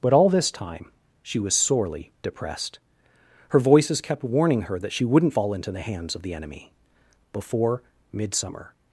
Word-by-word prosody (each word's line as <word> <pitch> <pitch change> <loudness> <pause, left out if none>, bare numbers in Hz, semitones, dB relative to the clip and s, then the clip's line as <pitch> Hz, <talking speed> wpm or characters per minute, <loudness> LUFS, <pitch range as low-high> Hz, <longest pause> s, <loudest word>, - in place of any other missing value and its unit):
But 125 +1 +2
all 180 +8 +8
this 185 -5 +2
time 85 -5 -13 0.3
she - - -5
was 100 -3 +1
sorely - - +1
depressed, - - -8 0.7
her 145 - +6
voices 145 +3 +5
kept 150 -3 -6
warning 135 -1 +2
her 95 -2 -6
that - - -8
she 125 - -1
wouldn't 155 +4 +4
fall 105 -4 -1
into 95 +1 -7
the 95 0 -9
hands 85 -8 -7
of - - -13
the 90 -2 -8
enemy" 75 -3 -14 0.6
before 120 +1 -2 0.3
midsummer." 105 0 -5
115 Hz, 170 wpm, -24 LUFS, 95-145 Hz, 0.7 s, all